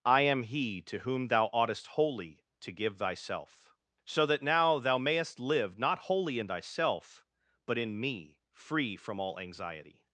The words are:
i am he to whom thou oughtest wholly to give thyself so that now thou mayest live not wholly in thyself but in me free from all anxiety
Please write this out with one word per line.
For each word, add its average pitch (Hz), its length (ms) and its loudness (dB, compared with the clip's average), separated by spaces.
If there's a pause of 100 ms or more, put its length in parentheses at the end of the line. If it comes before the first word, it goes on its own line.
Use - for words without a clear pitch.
i 131 160 8
am 139 220 4
he 113 400 -4
to - 160 -8
whom 127 280 -2
thou 110 260 4
oughtest 117 340 0
wholly 113 560 -2 (180)
to 98 100 -10
give 101 260 -4
thyself 92 760 -6 (320)
so 156 200 2
that 147 160 0
now 160 380 4
thou 131 180 2
mayest 156 420 0
live 120 380 0
not 147 220 0
wholly 175 400 -2
in 107 100 -2
thyself 92 800 -4 (400)
but 117 120 -2
in 110 220 -4
me 101 400 -8 (120)
free 135 440 -4
from 101 240 -8
all 95 200 -6
anxiety 87 720 -12